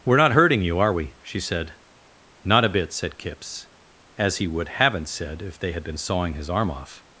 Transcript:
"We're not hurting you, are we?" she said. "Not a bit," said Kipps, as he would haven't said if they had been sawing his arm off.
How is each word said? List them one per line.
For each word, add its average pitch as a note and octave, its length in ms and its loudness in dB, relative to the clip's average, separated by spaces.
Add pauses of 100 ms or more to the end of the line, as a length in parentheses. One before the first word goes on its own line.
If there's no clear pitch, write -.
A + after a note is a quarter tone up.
"We're B2+ 140 4
not D3+ 160 6
hurting D3+ 280 6
you, E2+ 180 0
are G#2 140 4
we?" D#2+ 280 -4
she - 180 -8
said. E2 340 -6 (720)
"Not A2+ 220 6
a G#2+ 40 2
bit," F2+ 220 -2
said - 260 -8
Kipps, - 500 -12 (500)
as G2+ 200 0
he G2 100 -2
would E2 200 -4
haven't G2+ 400 0
said D#2 340 -8
if F#2+ 180 -12
they F2+ 140 -4
had D#2+ 100 -8
been D#2 140 -8
sawing F2+ 360 -2
his D2 160 -8
arm F#2+ 220 0
off. - 340 -14 (160)